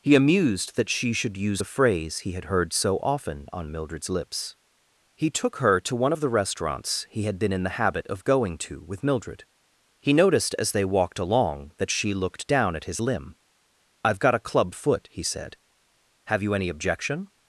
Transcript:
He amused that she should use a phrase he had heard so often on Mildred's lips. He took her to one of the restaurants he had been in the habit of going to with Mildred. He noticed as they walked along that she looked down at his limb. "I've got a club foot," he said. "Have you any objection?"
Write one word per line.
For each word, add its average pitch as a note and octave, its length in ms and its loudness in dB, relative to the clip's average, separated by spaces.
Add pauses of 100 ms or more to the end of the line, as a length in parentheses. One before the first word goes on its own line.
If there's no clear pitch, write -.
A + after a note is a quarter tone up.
He C#3+ 140 6
amused C#3 600 4
that A2+ 120 0
she A#2+ 240 -2
should G#2+ 240 -4
use G2+ 240 0
a G2 60 -2
phrase F2+ 560 2
he F#2+ 120 -6
had F2+ 120 -8
heard F2 280 0
so G2 260 0
often E2 540 -4
on E2 200 -8
Mildred's D#2 360 -8
lips. - 460 -6 (640)
He D#3 120 -2
took - 280 -2
her G2 240 4
to - 160 -4
one B2+ 160 2
of D#3+ 100 -2
the D3 80 0
restaurants F#2 800 -2
he A2 140 -6
had G2+ 160 -4
been G2 140 0
in F#2 100 0
the F#2 160 -4
habit F2+ 300 0
of G2 140 -8
going A#2 360 0
to - 280 -12
with G2 160 -8
Mildred. C#3 420 -4 (540)
He C#3+ 140 2
noticed D#3+ 460 4
as - 140 -2
they G2+ 120 2
walked F#2+ 340 0
along E2+ 600 0
that F#2+ 100 -2
she - 240 -2
looked F#2 340 -4
down G#2+ 300 2
at D2+ 80 -8
his F2 160 -8
limb. F#2+ 380 -4 (680)
"I've G#2+ 160 2
got B2+ 160 4
a - 120 -4
club G2+ 280 2
foot," - 380 0
he F#2 100 -8
said. - 320 -8 (680)
"Have G#2+ 180 0
you G2+ 120 2
any F#2+ 120 0
objection?" F2+ 640 -4 (180)